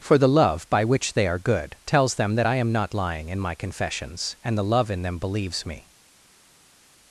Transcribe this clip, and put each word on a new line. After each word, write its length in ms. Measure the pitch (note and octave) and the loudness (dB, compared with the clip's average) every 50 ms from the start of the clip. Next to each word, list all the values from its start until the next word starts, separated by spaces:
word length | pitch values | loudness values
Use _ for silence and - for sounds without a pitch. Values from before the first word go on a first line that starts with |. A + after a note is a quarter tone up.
For 160 | - - D#3 | 4 4 6
the 100 | C3+ C3+ | 6 6
love 400 | C3 C#3 D#3+ D3 F#2+ D#2 E2 - _ | 6 6 6 6 4 2 -2 -2 _
by 120 | - G#2+ A2 | 0 2 4
which 300 | A2+ C3+ C3 - - - | 2 2 0 0 -2 0
they 140 | A#2+ G#2 | 0 0
are 100 | F2 F2 | 0 -2
good 400 | F2+ - B2 A2 F2 D2 - - - _ | -2 0 0 0 0 -2 -6 -14 -16 _
tells 300 | - - C#3+ C3+ B2 - | 2 2 2 4 2 0
them 180 | - A2 G2+ G#2+ | -2 0 0 0
that 140 | A#2+ A2+ | 2 2
I 100 | A2+ B2+ | 0 0
am 160 | C3 A#2+ A#2 | 0 0 0
not 220 | A2+ A2+ G#2 - - | 0 0 -2 -2 -2
lying 340 | G#2 F#2 F2 E2+ D#2 D#2 | -4 -2 -2 -4 -6 -8
in 120 | E2 F#2 G2 | -6 -6 -4
my 140 | G2 F2 E2 | -4 -4 -6
confessions, 840 | - - F#2+ E2 - G2 E2 - - - - E2+ F#2 - - - - - | -6 -8 -10 -4 -4 -4 -4 -4 -8 -10 -10 -10 -8 -8 -8 -10 -8 -4
and 120 | B2+ A2+ | -2 0
the 60 | G#2 G2+ | 0 0
love 260 | G2+ A2+ B2+ A#2+ G#2+ | 2 2 0 0 0
in 140 | G2+ F2+ F2+ | -2 -4 -4
them 160 | F2+ F2+ E2+ | -4 -4 -4
believes 460 | - F#2+ G2 G#2+ G2 F2+ E2+ - - | -4 -4 -2 -4 -4 -4 -6 -8 -8
me. 240 | F#2 D2+ C#2 - _ _ _ _ _ _ _ _ _ _ _ _ _ _ _ _ _ _ _ _ _ _ _ _ _ | -8 -10 -12 -14 _ _ _ _ _ _ _ _ _ _ _ _ _ _ _ _ _ _ _ _ _ _ _ _ _